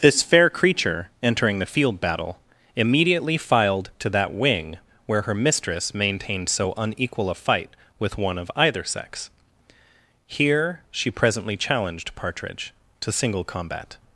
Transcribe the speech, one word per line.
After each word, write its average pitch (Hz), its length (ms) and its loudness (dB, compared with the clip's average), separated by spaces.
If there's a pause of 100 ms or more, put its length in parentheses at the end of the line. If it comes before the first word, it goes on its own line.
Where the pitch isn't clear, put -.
This 147 220 6
fair 170 260 8
creature 90 640 0 (100)
entering 110 380 2
the 92 80 -2
field 123 340 0
battle, 85 380 -4 (360)
immediately 160 640 2
filed 101 640 2
to - 100 -4
that 98 240 0
wing 90 440 0 (280)
where 107 180 0
her 107 120 -2
mistress 104 580 0
maintained 98 560 -2
so 95 260 -2
unequal 110 540 -4
a 87 60 -2
fight - 340 -2 (300)
with 104 180 -2
one 92 220 -2
of 87 160 -10
either 143 280 2
sex. - 460 -10 (960)
Here 151 640 0
she - 220 -4
presently 107 440 0
challenged 98 600 -6
Partridge - 580 -10 (280)
to 113 100 -4
single 101 320 -2
combat. - 540 -10 (180)